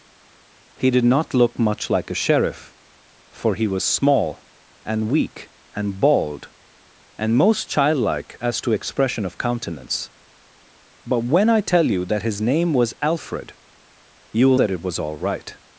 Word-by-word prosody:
He 130 - +2
did 125 -1 +3
not 135 +6 +2
look 120 -2 +3
much 110 -3 -1
like - - -1
a - - -4
sheriff, - - 0 0.6
for 110 -3 -1
he 110 +2 0
was 95 -2 -2
small 140 - +2 0.4
and 110 0 -2
weak 150 +5 -2 0.3
and 100 -2 -4
bald, 75 - +1 0.7
and 110 +1 0
most 210 - +3
childlike 145 -1 0
as 120 0 -2
to 120 - 0
expression 120 0 -1
of 90 - -8
countenance. 115 - -4 0.9
But 120 -2 0
when 175 - +3
I 225 -2 +4
tell 175 -5 +3
you 90 -1 0
that 105 +2 -1
his 105 -1 -3
name 155 +9 +1
was 120 -3 +2
Alfred, 155 +1 -3 0.8
you 125 +4 +4
will 130 0 +4
that 110 -6 +2
it 90 -3 -5
was 90 -2 -3
all 75 0 -5
right. - - -5
120 Hz, 155 wpm, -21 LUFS, 105-140 Hz, 0.9 s, I